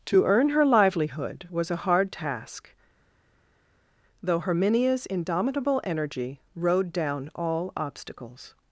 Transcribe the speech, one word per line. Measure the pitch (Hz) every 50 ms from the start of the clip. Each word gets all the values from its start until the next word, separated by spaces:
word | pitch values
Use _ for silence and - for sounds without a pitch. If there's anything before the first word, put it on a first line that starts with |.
| _
To | - 208 190 -
earn | - 196 226 277 294
her | 294 302 294
livelihood | 277 254 220 202 190 - 170 156 147 120 156 135 101 117 - - 170
was | 180 165 170 -
a | 175 170 -
hard | 190 175 180 196 190
task, | - - 160 151 127 95 - - - - - - _ _ _ _ _ _ _ _ _ _ _ _ _ _ _ _ _ _ _ _ _ _ _ _ _ _ _ _ _ _ -
though | 175 170
Herminia's | 170 165 190 170 170 190 208 226 240 254 262 262 254 -
indomitable | - 196 180 165 190 170 175 208 269 262 285 247 285 277 254 -
energy | 196 165 156 151 147 - 139 123 127 139 - _ _ _
rode | 170 170 175 180 185 190 175
down | - 180 160 147 143 143 135 151 _
all | - 170 165 165 160 180 190 -
obstacles. | - 156 143 - - - - - - 123 113 123 127 - - - _ _ _